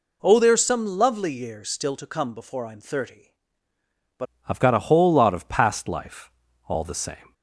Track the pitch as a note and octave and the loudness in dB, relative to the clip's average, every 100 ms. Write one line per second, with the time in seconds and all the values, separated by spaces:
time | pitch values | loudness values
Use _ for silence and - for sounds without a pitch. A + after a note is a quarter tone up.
0 | _ _ F3+ A#3 A#3 A3+ - A#3+ G#3+ F#3 | _ _ 2 4 4 2 0 -2 -4 0
1 | B3 G#3+ F#3 B2+ A#2+ G#2+ G#2 - C#3+ C#3 | 0 0 -6 -6 -10 -12 -12 -6 -6 -6
2 | C#3+ D#3+ C3 A2 - C3 A#2 G#2+ - C#3+ | -10 -6 -6 -8 -12 -10 -10 -14 -6 -6
3 | A#2 - _ _ _ _ _ _ _ _ | -6 -12 _ _ _ _ _ _ _ _
4 | _ _ B2+ _ - - B2+ A2+ - D#3+ | _ _ -12 _ -8 2 2 2 4 4
5 | F3+ D3+ A2 F2 - - A2+ - - E2 | 6 6 4 2 -4 2 2 0 -8 -8
6 | - - - _ _ _ - D#2+ D#2+ D2 | -10 -18 -20 _ _ _ -6 -4 -4 -6
7 | - D2+ - _ | -8 -10 -20 _